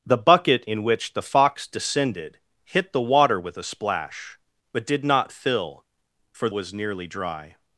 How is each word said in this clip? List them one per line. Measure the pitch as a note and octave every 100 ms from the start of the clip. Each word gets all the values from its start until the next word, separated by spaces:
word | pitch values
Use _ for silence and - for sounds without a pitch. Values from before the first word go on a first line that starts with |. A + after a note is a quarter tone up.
The | - A#2+
bucket | C3+ F3 - B2
in | - G#2+
which | A2 A2 -
the | G#2+
fox | - C#3+ C#3 - -
descended | A2 - D3 C3+ F2+ D#2 _ _ _
hit | _ F3+ F#3
the | C3+
water | A#2+ C#3+ C#3 G2
with | F2 F2+
a |
splash, | F2 - G#2 F2+ D2+ - - - _ _ _
but | A#2+ A2
did | C#3+
not | C#3+ C3+ -
fill, | - C#3 A#2+ E2 C#2 _ _ _ _ _
for | - A#2
was | G2+ F2+
nearly | G2+ G#2+ F#2+ F2
dry. | F#2+ F2+ D#2 D2+ F2 _